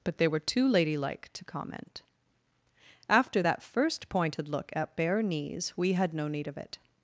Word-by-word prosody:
But 175 -3 -4
they 165 - +5
were 155 -1 0
too 250 +12 +2
ladylike 155 - +1
to - - -11
comment. - - -10 1.1
After 215 -2 +5
that 170 - +1
first 305 +6 -1
pointed 160 -5 -1
look 145 -1 -5
at 155 0 -4
bare 175 +6 +1
knees, 165 -3 -3
we 180 +1 +2
had 180 -2 +1
no 150 -1 -3
need 145 0 -5
of 145 - -9
it. - - -11
165 Hz, 180 wpm, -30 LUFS, 155-190 Hz, 1.1 s, they